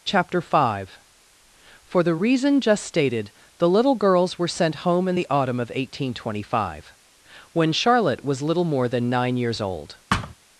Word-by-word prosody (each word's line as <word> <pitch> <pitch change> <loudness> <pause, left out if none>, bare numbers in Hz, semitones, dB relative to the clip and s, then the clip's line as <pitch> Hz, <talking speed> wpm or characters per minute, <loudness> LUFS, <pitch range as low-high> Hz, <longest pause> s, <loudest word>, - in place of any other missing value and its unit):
CHAPTER 180 -2 +1
five 100 - 0 0.9
For 180 - +1
the 170 -1 +1
reason 265 - +3
just 215 -5 +2
stated, 125 -10 -1 0.3
the 170 - +4
little 230 +9 +5
girls 185 -7 +2
were 175 - 0
sent 160 -3 -1
home 180 +1 +1
in 180 - 0
the 180 -1 -1
autumn 130 -3 0
of 120 - -6
eighteen 130 0 -5
twenty 105 -3 -5
five, - - -5 0.6
when 160 -1 +2
Charlotte 240 - +3
was 140 0 -3
little 165 +4 0
more 135 -6 0
than 120 -1 -2
nine 125 0 0
years 120 -2 -2
old. 95 -8 -7
160 Hz, 165 wpm, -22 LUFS, 125-180 Hz, 0.9 s, little